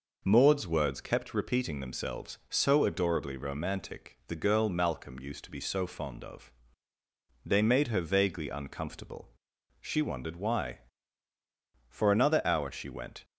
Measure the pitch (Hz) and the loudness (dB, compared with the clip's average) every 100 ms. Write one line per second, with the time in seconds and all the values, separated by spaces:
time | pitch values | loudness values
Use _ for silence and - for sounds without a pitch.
0 | _ _ 95 110 143 143 98 80 73 67 | _ _ 4 8 8 6 0 0 0 -2
1 | - 123 - 107 - 127 123 71 65 - | -2 -4 0 -4 0 -2 -2 -6 -6 -6
2 | 65 58 55 - _ - - 143 110 85 | -6 -6 -10 -16 _ -2 4 4 4 2
3 | 87 82 71 67 69 71 87 98 - - | 0 0 -2 -6 -4 -4 -2 -4 -6 -14
4 | - _ - 82 98 107 110 87 87 78 | -14 _ -10 -2 2 2 2 2 0 -2
5 | - 65 67 69 - 78 - 95 90 - | -8 -10 -10 -10 -12 -10 -4 -4 -4 -6
6 | 73 57 52 - - _ _ _ _ _ | -8 -8 -12 -14 -18 _ _ _ _ _
7 | _ _ _ _ 85 101 107 131 139 107 | _ _ _ _ 2 4 6 4 4 0
8 | 82 98 98 87 76 71 69 - 78 - | 2 4 4 0 -4 -4 -8 -6 -8 -8
9 | - 50 - _ _ _ _ _ - 151 | -12 -14 -14 _ _ _ _ _ -4 -2
10 | 135 67 69 85 104 117 65 58 _ _ | -2 -4 -6 -4 -2 -2 -4 -8 _ _
11 | _ _ _ _ _ _ _ _ _ - | _ _ _ _ _ _ _ _ _ 2
12 | 104 104 139 147 - 82 71 - 71 62 | 4 6 4 2 2 0 -2 -6 -10 -8
13 | 57 - - | -10 -12 -20